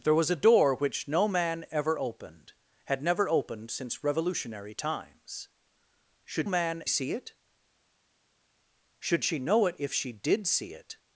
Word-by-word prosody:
There 155 - +5
was 165 +1 +3
a - - +3
door 150 - +6
which 140 +2 -2
no 170 +8 +3
man 170 -4 -1
ever 155 +1 0
opened 85 - -8 0.3
had 135 0 -2
never 175 +4 +2
opened 115 -7 -1
since 125 0 -5
Revolutionary 145 - -2
times - - -6 0.8
should - - -2
man 170 -4 -1
see 135 -2 +1
it? 250 - -6 1.7
Should 170 -2 0
she 160 - +1
know 200 - +3
it 180 - -3
if 140 -1 -4
she 130 - 0
did 175 - 0
see 370 - +1
it? - - -14
160 Hz, 150 wpm, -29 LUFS, 135-180 Hz, 1.7 s, door